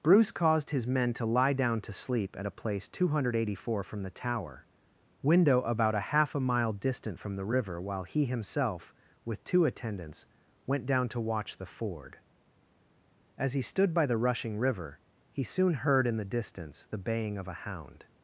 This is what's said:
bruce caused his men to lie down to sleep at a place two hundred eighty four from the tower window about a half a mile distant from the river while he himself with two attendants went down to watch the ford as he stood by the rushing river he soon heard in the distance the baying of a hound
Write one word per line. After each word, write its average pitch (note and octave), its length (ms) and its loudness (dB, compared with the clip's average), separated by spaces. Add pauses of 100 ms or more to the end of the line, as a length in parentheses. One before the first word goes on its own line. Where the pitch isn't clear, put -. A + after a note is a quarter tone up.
bruce G3+ 280 6
caused D#3+ 400 2
his B2 160 0
men B2 260 2
to A#2 140 -2
lie B2+ 260 2
down B2 280 2
to G2+ 120 -8
sleep A2+ 420 -2
at G2+ 120 -4
a G2 100 -6
place G#2 320 -4
two F3+ 200 0
hundred C3+ 260 2
eighty G#2+ 280 0
four G#2+ 200 0
from G#2 180 -6
the F#2+ 80 -4
tower F#2 560 -6 (560)
window D3 400 6
about A2+ 320 2
a G#2 160 -2
half D3+ 240 2
a D3 60 -2
mile B2 340 0
distant G#2 460 -4
from G2+ 180 -6
the F#2+ 80 -4
river G2 380 -2
while F#2+ 220 -4
he D3 200 0
himself A#2+ 680 -4 (320)
with A2+ 180 -6
two F3+ 220 2
attendants G2+ 600 -6 (400)
went C3 200 -2
down B2+ 240 0
to A#2+ 100 -4
watch A2 380 -4
the F2 80 -8
ford E2 540 -8 (1160)
as C3 140 0
he C3+ 100 0
stood F#3 320 0
by D#3+ 120 4
the B2 100 2
rushing A#2 420 0
river G2 440 -2 (280)
he C3+ 140 -4
soon F#3 300 2
heard C3 340 2
in A2+ 80 0
the G#2+ 100 -2
distance G2 600 -6
the G#2 120 -6
baying A2 380 -2
of F#2+ 120 -6
a E2+ 160 -10
hound F2+ 420 -10 (180)